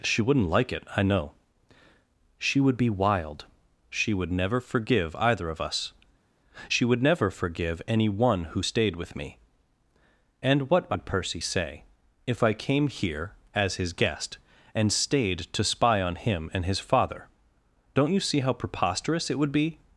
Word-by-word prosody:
"She - - +3
wouldn't - - +3
like - - +2
it, - - -6
I 100 - +3
know" 95 -6 +1 1.1
"She 140 - +2
would 135 -1 +4
be 120 0 +2
wild! 95 -7 0 0.4
She 110 - 0
would 90 -2 -3
never 95 +7 0
forgive 120 -9 0
either 115 -7 +2
of 80 -1 -6
us. - - -3 0.7
She - - +3
would 125 0 +3
never 140 - +4
forgive 85 -2 -4
any 110 -1 +2
one 100 -6 +1
who 95 - -3
stayed 100 +1 +1
with 85 +1 -10
me. - - -10 1.0
And 135 +1 +2
what 180 0 +3
would - - -3
Percy - - -3
say, - - -3 0.4
if 125 - -3
I 115 -3 +5
came 140 +7 +1
here 95 - -5 0.2
as 95 -2 0
his 85 -2 -3
guest, - - -1 0.4
and 105 -2 +3
stayed 100 - +2
to 110 - +1
spy 115 +2 +4
on 90 -2 -2
him 85 -6 -3
and 95 -3 -2
his 95 0 0
father? - - 0 0.7
Don't 145 +6 +3
you 195 - +3
see 145 -5 +1
how 130 -2 +2
preposterous 150 - -2
it 140 -2 -2
would 150 -1 +2
be?" 155 +2 0
110 Hz, 170 wpm, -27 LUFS, 90-130 Hz, 1.1 s, I